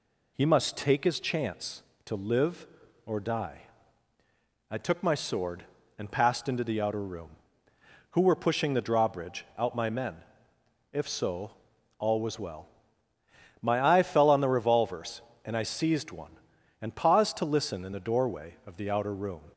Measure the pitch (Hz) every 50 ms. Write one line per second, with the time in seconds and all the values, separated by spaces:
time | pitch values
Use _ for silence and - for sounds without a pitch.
0 | _ _ _ _ _ _ _ - 135 156 160 135 - - - - - 143 143 143
1 | - 185 151 - - - - 160 139 110 104 - - - - - _ _ _ _
2 | _ - 113 98 98 107 117 123 143 170 175 - - - - - - _ _ _
3 | _ - 110 104 95 113 117 113 101 80 67 - - - _ _ _ _ _ _
4 | _ _ _ _ _ _ _ _ _ _ _ _ _ _ 104 107 - - 175 175
5 | - 180 151 - - - 131 101 90 87 87 87 - - _ _ _ _ _ -
6 | 107 104 - - 123 120 127 - - - 127 120 120 113 110 107 104 104 104 104
7 | 101 95 90 82 82 - 78 _ _ _ _ _ _ _ _ _ _ - - -
8 | _ _ - 175 185 185 170 175 - 170 156 - - 147 135 123 110 117 117 113
9 | 113 107 95 92 82 87 - - - - _ - 117 123 117 120 117 110 110 127
10 | 131 107 82 82 - - _ _ _ _ _ _ _ _ _ _ _ _ - 143
11 | 147 - - - 127 101 87 87 101 104 - _ _ _ _ _ _ _ _ _
12 | 110 110 110 110 113 113 - - 104 85 78 78 80 - _ _ _ _ _ _
13 | _ _ _ _ _ _ _ - - - _ _ - 117 120 123 135 151 175 185
14 | 180 - - 156 143 151 143 139 139 131 131 123 104 117 117 117 113 98 90 82
15 | 82 - - - - - - _ _ 110 113 113 110 - - - 160 160 160 143
16 | - - 90 82 78 - - - _ _ _ _ _ _ _ _ 110 110 - -
17 | - 165 175 214 214 208 - - 190 151 147 147 - - 110 92 90 95 101 98
18 | 90 113 113 123 131 120 92 73 78 85 - - _ 101 87 107 104 98 101 104
19 | 101 104 101 95 101 101 90 78 73 76 -